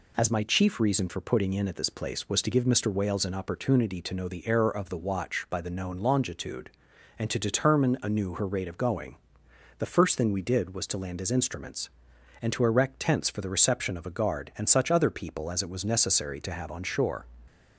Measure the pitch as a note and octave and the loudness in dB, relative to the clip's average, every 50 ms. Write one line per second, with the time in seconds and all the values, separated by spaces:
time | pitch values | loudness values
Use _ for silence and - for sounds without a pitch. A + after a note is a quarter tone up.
0 | _ _ - - A#2 - A#2 G#2+ G#2 - - - G3+ G#3 - - A2+ G#2 F#2+ - | _ _ -2 0 0 2 2 -2 0 0 2 4 4 4 4 2 2 2 2 2
1 | F#2 F2 - F#2 - - - A2 G2 F#2+ F#2+ G2+ G2+ F#2 F2 - - - _ - | -2 -2 -4 -8 -2 0 2 2 2 0 0 0 -2 -2 -2 -2 -4 -4 _ -4
2 | - C2+ - - - - F#2+ - - G#2+ G2 B2 B2 B2+ A#2+ - - A2 F#2+ G2 | -6 -6 -6 -8 -4 -2 -2 0 0 2 2 2 4 4 2 2 2 0 0 2
3 | G2+ G#2 G2+ G2 - F#2 F#2 F#2+ F#2 - F#2 - - - C3+ B2+ A#2 G2+ F#2 F2 | 0 0 0 0 -2 -2 -4 -4 -4 -6 -6 -4 2 4 4 4 4 2 -2 -6
4 | - - F#2+ F#2 F#2 F2+ F#2+ F2 - A2+ A2+ A#2 A2 A2 - G#2 G2 - F#2 E2 | -6 -6 -4 -4 -4 -4 -6 -6 -2 0 2 4 4 2 2 -2 -6 -6 -8 -6
5 | E2 F#2+ F#2+ F2+ - - - - - _ - F2 E2 F2 F2 F#2 F#2 F2+ F2+ F2+ | -4 -2 -2 -4 -4 -6 -6 -8 -6 _ -6 -4 -4 -4 -6 -6 -6 -6 -6 -2
6 | G2+ B2 C#3 C#3 B2+ - E2+ - - - B1+ B1 B1 - _ _ _ _ _ - | 0 2 2 2 0 -2 -6 -8 -8 -8 -8 -10 -12 -16 _ _ _ _ _ -20
7 | - - _ - A2 G#2+ - A2+ G2+ G#2 - - - D3+ D#3 D3 C3+ B2+ B2 - | -20 -20 _ -6 -4 0 0 0 0 0 -2 4 4 4 6 6 4 4 2 0
8 | - G#2 G#2+ G#2+ G2+ F#2 E2 - G#2+ F#2+ G2 F#2+ F#2 F2 E2+ - B2+ B2 G#2 D#2 | 0 0 0 0 0 -2 -2 -4 -2 -2 -2 -2 -2 -4 -4 -2 0 0 0 -2
9 | C2 B1+ C2+ - _ _ _ - _ - - - - - - _ A2 - - - | -6 -12 -14 -18 _ _ _ -20 _ -20 -20 -20 -20 -20 -8 _ -6 0 4 4
10 | F#3 - - - B2 G#2+ G2 G2 F2+ - B2+ A#2+ F2+ F2 F#2+ F#2+ - - - G2 | 4 4 4 2 2 2 2 0 0 0 0 0 0 -2 -6 -8 -6 -6 -6 -6
11 | F#2 F2+ F2 F2 F#2+ F#2+ B2+ B2+ B2 - - - C#2 - - - - - _ - | -4 -6 -6 -6 -4 0 0 0 0 0 -6 -8 -10 -12 -10 -10 -12 -12 _ -20
12 | - - - - - - - - - A#2 - - B2 A#2 A2 B2 C3+ C3 - - | -20 -20 -20 -20 -20 -20 -14 -4 -4 -4 0 2 2 4 4 4 2 2 -2 -4
13 | - - D3+ F#2+ - - - - F#2 F#2 F#2+ - - - B2 - - - F#2+ F2 | 0 2 2 2 0 -4 -4 -4 -6 -2 2 4 4 4 4 0 -2 -6 -6 -6
14 | D#2+ F2+ E2+ - A2 G2+ D#2+ C#2+ - - - - G#2+ - - C3 B2+ - E3+ E3+ | -8 -8 -2 0 0 0 0 -2 -6 -10 -8 -4 0 4 4 4 4 4 4 4
15 | D#3+ A2+ - - - E2 - D2 D#2 E2+ F2 F2+ G2+ E2+ F#2 F#2+ F#2 G#2+ A2+ A2 | 4 2 0 -2 -10 -8 -6 -6 -6 -4 -4 -4 -4 -4 -6 -4 -2 0 2 2
16 | - F#2 D#2+ - D2 C#2+ C#2 D2+ - F#2+ E2+ E2+ D#2+ D2 - F2 F#2 - - - | 2 2 2 0 0 -2 -6 -6 -6 -8 -6 -6 -8 -8 -8 -8 -6 -4 0 0
17 | C3 F#2 C2 G#1+ - - - - - - - _ _ _ _ | 0 0 0 -6 -10 -14 -20 -20 -20 -20 -20 _ _ _ _